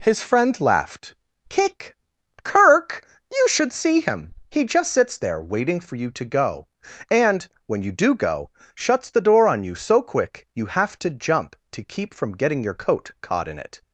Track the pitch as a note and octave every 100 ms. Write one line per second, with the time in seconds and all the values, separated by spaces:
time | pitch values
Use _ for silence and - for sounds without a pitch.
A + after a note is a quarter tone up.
0 | - G#3+ - B3 B3 B3 C3+ F2 C#2 -
1 | - _ _ _ _ - G4 _ - _
2 | _ _ _ - - G4 G4 D#4 E4 -
3 | _ _ _ C5+ B4+ - C#4+ - E4 D#4+
4 | G#3+ G2 D#2 - - D4+ B3 E4 E4+ C4
5 | B3 - G2 D#2+ E2 G#2+ C3 F3 F3 B2
6 | A#2+ - A#2+ C3+ B2+ D2 - _ - -
7 | - A3+ A3+ F#3+ - _ - G#2 G2 F#2
8 | A#3 C#4 F2+ D2+ D2 _ - - - B3+
9 | - A#3 G#3 A3 A3 A#2 F#2 F2 - A3+
10 | A#3+ C3 F2+ - _ - G#2+ F#3 G3+ -
11 | F3+ C3 - D#3 D#2+ - _ - G#2 -
12 | G3+ - A2+ F#2 C#3 C#3+ G#2+ F#2 - D3
13 | - _ - F2 D#2+ D2 - - _